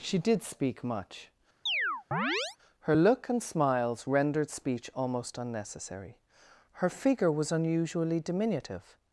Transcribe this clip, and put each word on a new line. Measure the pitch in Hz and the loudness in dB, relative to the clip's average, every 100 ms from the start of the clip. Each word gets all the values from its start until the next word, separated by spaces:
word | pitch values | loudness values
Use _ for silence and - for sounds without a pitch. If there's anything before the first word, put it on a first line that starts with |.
She | - 190 | 0 2
did | 214 226 | 4 2
speak | - - 135 113 | 0 -2 -2 0
much. | 123 110 90 - - _ _ _ - - - 1077 - - 240 381 605 - _ _ | -4 -4 -6 -16 -18 _ _ _ -4 0 0 -4 -4 -2 0 -2 -4 -10 _ _
Her | - | 2
look | 156 185 254 - | 6 6 4 0
and | 240 | -4
smiles | - 165 143 127 120 117 - | -2 0 2 4 0 -2 0
rendered | 139 147 147 147 | 2 2 0 -2
speech | - 143 120 - | -4 -4 -4 -4
almost | - 127 123 117 - | -4 -2 -2 -6 -8
unnecessary. | 123 113 101 - - 92 104 - _ _ - - _ | -6 -6 -8 -12 -12 -12 -12 -18 _ _ -20 -20 _
Her | - 180 | -2 -2
figure | - 269 262 180 | 2 0 4 2
was | 151 151 | 2 0
unusually | 165 160 165 165 170 165 165 | 0 2 2 0 0 0 0
diminutive. | 160 175 226 151 - 92 - _ _ | -2 0 0 -2 -4 -12 -12 _ _